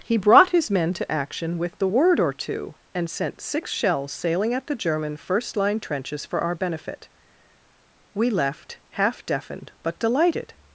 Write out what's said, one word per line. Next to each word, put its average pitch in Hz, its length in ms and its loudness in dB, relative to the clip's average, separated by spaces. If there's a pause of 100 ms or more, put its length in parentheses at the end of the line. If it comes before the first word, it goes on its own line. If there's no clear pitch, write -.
He 233 140 0
brought 220 320 8
his 339 220 0
men 180 220 2
to - 180 -6
action 160 460 -4
with 170 200 -4
the 196 100 0
word 269 340 4
or 151 120 2
two - 440 -8 (180)
and 175 160 -4
sent - 320 -6
six - 280 -6
shells 143 420 -2
sailing 190 420 -2
at 262 120 -4
the 277 100 -4
German 156 400 -2
first - 400 -4
line 208 240 0
trenches 143 460 -8
for 165 140 -2
our 170 160 -2
benefit. - 520 -6 (1040)
We 233 160 0
left, 143 480 -4 (120)
half 214 360 -2
deafened, 139 460 -6 (120)
but 165 160 -4
delighted. 262 540 0 (200)